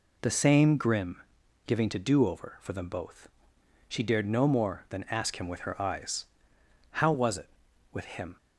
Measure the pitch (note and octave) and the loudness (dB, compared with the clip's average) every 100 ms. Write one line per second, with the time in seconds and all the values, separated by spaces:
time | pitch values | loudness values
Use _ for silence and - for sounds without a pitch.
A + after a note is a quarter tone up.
0 | _ _ B2 - D3 C#3+ D3+ D3 A2+ A2 | _ _ -4 2 6 8 6 4 2 0
1 | F2+ F2+ - _ _ _ - A2+ G#2+ G2+ | -2 -10 -18 _ _ _ -2 0 0 -2
2 | G2+ C#3+ G#2+ E2+ - - - F#2+ F2+ F#2 | 2 4 4 0 -12 -12 -10 -8 -6 -8
3 | E2+ - - _ _ _ _ _ _ - | -8 -14 -20 _ _ _ _ _ _ -6
4 | A2 A2 G2+ A2+ C#3+ B2+ G#2 F2 - G2 | 0 0 2 2 4 2 0 -4 -10 -10
5 | F#2+ A2 - - F2+ F2 - - G2 D#2 | -4 -4 -4 -6 -8 -8 -8 -4 -4 -4
6 | C#2 - - _ _ _ _ _ _ - | -8 -10 -12 _ _ _ _ _ _ -2
7 | D#3 C#3+ A#2+ F#2+ - _ _ _ _ G2 | 0 2 -2 -2 -12 _ _ _ _ -12
8 | - - F2 F2 _ | -10 -10 -12 -12 _